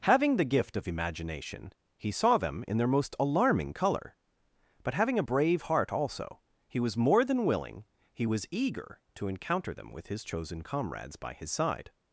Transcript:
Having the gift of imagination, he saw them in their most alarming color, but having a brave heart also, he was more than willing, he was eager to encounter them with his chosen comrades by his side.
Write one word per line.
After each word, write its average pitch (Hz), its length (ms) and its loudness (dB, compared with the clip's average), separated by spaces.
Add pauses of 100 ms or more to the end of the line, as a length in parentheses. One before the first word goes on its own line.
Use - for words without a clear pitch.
Having 262 320 6
the 175 80 4
gift 127 300 2
of - 120 -2
imagination, 82 840 -4 (220)
he - 140 -4
saw 226 300 4
them 80 280 -2
in 107 100 0
their 117 100 4
most 139 320 0
alarming 143 540 2
color, - 440 -2 (640)
but 127 140 -4
having 226 240 2
a 165 40 0
brave 147 420 2
heart 139 280 0
also, - 480 -4 (300)
he 127 100 -2
was 117 180 0
more 160 280 6
than 254 200 0
willing, 87 400 0 (280)
he 117 120 -2
was 110 280 0
eager 208 500 -4 (140)
to 101 140 -4
encounter 135 440 -4
them 57 200 -12
with - 160 -12
his 104 160 -6
chosen 82 380 -6
comrades 71 540 -6
by 62 160 -10
his - 200 -10
side. - 400 -4 (200)